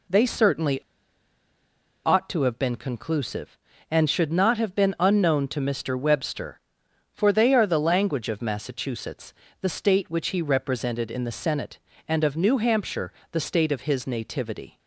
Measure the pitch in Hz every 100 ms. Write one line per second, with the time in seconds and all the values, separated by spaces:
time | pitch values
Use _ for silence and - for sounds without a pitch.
0 | _ 185 247 - 208 147 156 135 _ _
1 | _ _ _ _ _ _ _ _ _ _
2 | 151 180 - 170 131 117 127 117 131 120
3 | - 160 127 90 76 _ _ _ _ 160
4 | 156 - 151 170 202 220 214 190 196 -
5 | 185 208 180 151 139 147 135 135 - 127
6 | 147 147 - - 78 - _ _ _ _
7 | _ - 208 202 240 269 202 160 156 180
8 | 202 139 113 104 117 107 - - 139 117
9 | - - - _ - _ 185 - 202 196
10 | 190 165 - 185 151 131 - 127 123 117
11 | 110 117 120 - 165 147 110 - _ _
12 | - 156 147 147 190 262 233 220 - -
13 | 90 _ _ 165 - 170 156 139 - 135
14 | 135 120 113 - 113 101 69 _